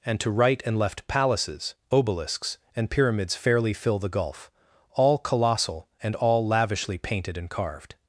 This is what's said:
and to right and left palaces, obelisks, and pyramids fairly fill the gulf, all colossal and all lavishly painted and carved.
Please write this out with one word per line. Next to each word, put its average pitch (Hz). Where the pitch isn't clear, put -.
and 113
to 117
right 123
and 110
left 104
palaces, 123
obelisks, 107
and 113
pyramids 110
fairly 117
fill 104
the 98
gulf, 90
all 139
colossal 117
and 107
all 117
lavishly 107
painted 95
and 87
carved. 78